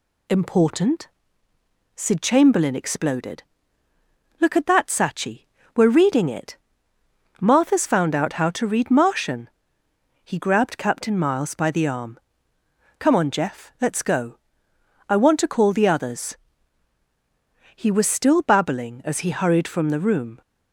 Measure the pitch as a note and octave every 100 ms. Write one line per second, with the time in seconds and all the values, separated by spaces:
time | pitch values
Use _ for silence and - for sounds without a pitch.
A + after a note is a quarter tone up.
0 | _ _ _ F#3+ F3 G3 D#3+ - G3 E4
1 | - _ _ _ _ _ _ _ _ -
2 | - F#3+ - B3+ C#4+ G3+ D3 B2+ - -
3 | D3+ B2+ G#2 F2 _ _ _ _ _ _
4 | _ _ _ _ E4 E4+ D4+ F#4 - -
5 | E3+ - A#2+ A2 _ _ _ - A3+ C4
6 | G4 C4+ D#3+ G#2+ - - _ _ _ _
7 | _ _ _ _ F#3+ D4 E4+ F#4+ - G#3
8 | E3+ D3 D3 - E3 - A3 A3 A#3+ B3+
9 | F4+ - - A#2+ A#2 _ _ _ _ _
10 | _ _ _ F3+ F#3+ G3 B3+ - G#3 -
11 | - G3+ D3 C3 D3 - D#3+ D#3+ D#3 B2+
12 | A#2+ A#2+ _ _ _ _ _ _ _ _
13 | D#4+ A3+ D3+ C#3+ F3 - - _ - -
14 | - D3 A#2+ - _ _ _ _ _ _
15 | - G3+ C4+ D#4+ D#4+ - G3+ G3+ G#3 D#3
16 | B2 A#2+ - - _ _ _ _ _ _
17 | _ _ _ _ _ _ _ _ A3 G3+
18 | G#3 - C4 E4 - G3+ F3 B2+ A#2 A#2+
19 | D#3 D3+ F3+ D3+ F3+ E3+ E3 F3+ D#3 D3
20 | G3+ F3+ A#2+ A2+ _ _ _